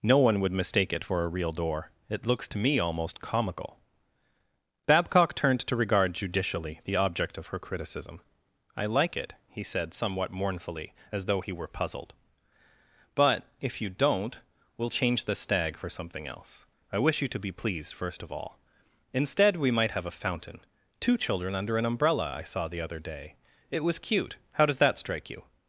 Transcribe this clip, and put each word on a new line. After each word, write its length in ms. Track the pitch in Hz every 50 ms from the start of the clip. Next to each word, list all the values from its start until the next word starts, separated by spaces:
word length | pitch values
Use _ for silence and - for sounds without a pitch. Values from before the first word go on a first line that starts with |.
| -
"No 140 | 110 127
one 220 | 143 131 117 107 98
would 120 | 98 92
mistake 400 | 92 95 - - - 107 95 - 82
it 100 | 80 -
for 200 | - 95 87 85
a 60 | 85
real 220 | 82 92 87 82
door. 400 | 80 85 85 82 78 78 82 - _ _ _ -
It 160 | 107 - -
looks 220 | 113 123 - - -
to 80 | -
me 220 | 104 104 135 151 120
almost 420 | 87 85 82 82 82 82 - -
comical." 580 | - - - 113 117 95 87 - - - - _ _ _ _ _ _ _ _ _ _ _ _ _ _ _ _ _ _ _ _ _ _
Babcock 480 | - 147 165 170 - - 185 170 - -
turned 240 | - - 135 131 120
to 140 | - - 127
regard 380 | 117 117 98 110 101 95 90 87
judicially 680 | - 101 92 87 - 82 - - 87 80 78 78 - _
the 100 | - 98
object 420 | 92 98 95 87 - 87 - -
of 100 | 82 82
her 120 | - - 92
criticism. 640 | - - 95 85 - - - - - - 85 87 _ _ _ _ _ _ _ _ _ _ _
"I 120 | 110 104
like 280 | 107 113 135 165 175 -
it," 200 | - 69 - - _ _
he 160 | _ - 117 104
said 300 | - - 92 85 82 -
somewhat 380 | - 120 101 95 95 95 -
mournfully, 600 | - 95 95 98 92 87 - - 82 80 78 - _ _ - -
as 140 | - 101 98
though 160 | 98 101 95
he 100 | - -
were 160 | 90 82 82
puzzled. 460 | - - - 92 82 - 71 - - - _ _ _ _ _ _ _ _ _ _ _ _ _ _ _ _ _ _ _ _
"But 300 | - 143 135 117 87 - _ _ _
if 220 | - 120 - -
you 80 | 113 98
don't, 500 | 92 - 135 147 120 95 101 123 - - _ _ _ _ _ _ _
we'll 120 | - 117 120
change 360 | - - 131 120 123 120 -
the 100 | - 101
stag 400 | - - - 104 90 82 80 78
for 140 | - - 87
something 380 | - - 85 82 - 76 76
else. 380 | 69 60 - - - - - - _ _ _ _ _
I 60 | -
wish 240 | 101 123 156 147 -
you 60 | 143
to 120 | 123 - 104
be 120 | 98 98
pleased 420 | 90 - - 110 92 80 76 - -
first 300 | - 90 87 - - -
of 80 | 78
all. 260 | 73 76 - - - _ _ _ _ _ _ _ _ _ _ _
Instead 460 | - 127 147 143 - - 202 208 185
we 140 | 170 143 127
might 200 | 120 117 113 107
have 140 | - 95 87
a 60 | 87
fountain; 500 | - - - 98 87 82 - - - - - _ _ _ _ _ _ _
two 160 | - - 247
children 380 | 226 - - 104 90 87 95 98
under 220 | 95 101 107 113
an 80 | 113 113
umbrella 460 | 117 120 117 147 160 160 117 85 71 65
I 100 | 71 85
saw 260 | - - 95 85 80
the 120 | 85 85
other 180 | 82 80 82 80
day. 360 | 78 82 78 71 71 76 - _ _ _ _ _ _ _
It 140 | 135 156 147
was 160 | 175 165 -
cute. 380 | - - 226 190 120 - - - _ _ _
How 120 | - 151
does 120 | 147 139
that 200 | - 143 135 -
strike 320 | - - - 90 76 - -
you?" 140 | - - - _ _ _ _